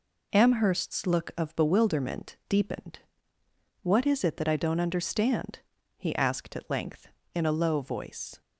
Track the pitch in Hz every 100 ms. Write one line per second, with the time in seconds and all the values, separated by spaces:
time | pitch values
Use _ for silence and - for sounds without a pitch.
0 | _ _ _ 196 247 233 214 180 - -
1 | 185 170 - - 156 - 151 196 226 147
2 | 127 - - - _ 202 202 - - -
3 | _ _ _ _ _ _ _ _ 175 214
4 | 285 285 165 - 160 156 160 165 175 175
5 | - - 233 226 - - _ _ _ _
6 | - - 131 131 - - - 131 - -
7 | - _ _ 175 160 156 165 151 135 117
8 | - - - - _